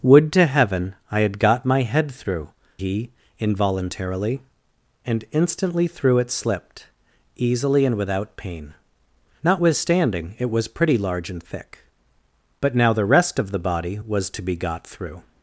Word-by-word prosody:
"Would 145 Hz, +4 st, +8 dB
to 180 Hz, -2 st, +7 dB
Heaven 100 Hz, -, +1 dB, 0.2 s
I 105 Hz, -, 0 dB
had 105 Hz, -1 st, +1 dB
got 115 Hz, +4 st, +4 dB
my 130 Hz, 0 st, +2 dB
head 145 Hz, +5 st, 0 dB
through!" 95 Hz, -, -6 dB, 0.3 s
he, 100 Hz, +5 st, -4 dB, 0.3 s
involuntarily; 100 Hz, +2 st, -2 dB, 0.6 s
and 115 Hz, -2 st, -2 dB
instantly 175 Hz, +2 st, +1 dB
through 135 Hz, -7 st, +2 dB
it 125 Hz, 0 st, 0 dB
slipped, 115 Hz, -7 st, -4 dB, 0.5 s
easily 135 Hz, +3 st, +2 dB
and 125 Hz, -3 st, +1 dB
without 100 Hz, 0 st, -4 dB
pain, 80 Hz, -7 st, -11 dB, 0.7 s
notwithstanding 165 Hz, -, +2 dB
it 125 Hz, 0 st, -1 dB
was 115 Hz, 0 st, -1 dB
pretty 150 Hz, +4 st, +2 dB
large 90 Hz, -4 st, -4 dB
and 85 Hz, -3 st, -9 dB
thick. 90 Hz, -, -14 dB, 0.7 s
But 140 Hz, -2 st, 0 dB
now 120 Hz, -1 st, +5 dB
the 110 Hz, -2 st, 0 dB
rest 175 Hz, -, +4 dB
of 95 Hz, -, -2 dB
the 100 Hz, -, -2 dB
body 85 Hz, +2 st, -3 dB
was 105 Hz, -3 st, -3 dB
to -, -, -8 dB
be 90 Hz, 0 st, -2 dB
got 85 Hz, -1 st, -6 dB
through! -, -, -12 dB
110 Hz, 150 wpm, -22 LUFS, 95-135 Hz, 0.7 s, Would